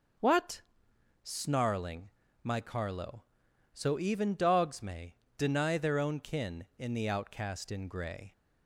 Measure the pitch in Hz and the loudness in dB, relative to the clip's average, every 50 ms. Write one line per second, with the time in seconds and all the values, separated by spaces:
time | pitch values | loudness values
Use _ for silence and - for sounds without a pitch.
0 | _ _ _ _ - 254 320 359 - - - - - _ _ _ _ _ _ _ | _ _ _ _ 4 6 6 6 4 -2 -12 -12 -14 _ _ _ _ _ _ _
1 | _ _ _ _ _ - - - - 147 143 131 120 113 104 92 87 87 82 82 | _ _ _ _ _ -10 -8 -4 0 2 4 4 4 4 2 0 -2 -4 -6 -8
2 | 98 101 _ _ _ _ _ _ _ 120 117 117 110 - - 120 107 101 92 90 | -10 -16 _ _ _ _ _ _ _ -2 -2 -2 -4 -4 -4 -2 -2 -2 -2 -4
3 | 90 - - 113 _ _ _ _ _ _ _ _ _ _ _ - - 143 147 139 | -6 -8 -10 -14 _ _ _ _ _ _ _ _ _ _ _ -2 0 0 0 2
4 | 175 196 220 196 208 208 196 - 175 170 185 180 170 156 131 - 110 95 90 82 | 0 0 0 2 2 0 2 4 6 6 6 6 4 2 -2 -8 -8 -8 -8 -8
5 | 85 87 - _ _ _ _ - 143 143 139 143 151 160 165 160 151 156 143 143 | -10 -14 -16 _ _ _ _ 0 0 2 4 2 2 2 2 2 2 2 2 2
6 | 143 147 151 147 - - - 151 120 92 85 82 87 _ _ - 131 120 120 117 | 2 0 -2 -4 -6 -4 -4 -2 -2 -2 -4 -8 -10 _ _ -8 -4 -2 0 0
7 | 110 107 101 101 98 - - - 107 101 95 - - - 104 98 95 90 87 90 | 0 0 0 0 -2 -6 -8 -6 -4 -4 -4 -6 -8 -8 -6 -6 -6 -6 -4 -4
8 | 85 82 92 95 101 92 _ _ _ _ _ _ _ | -4 -4 -6 -8 -12 -16 _ _ _ _ _ _ _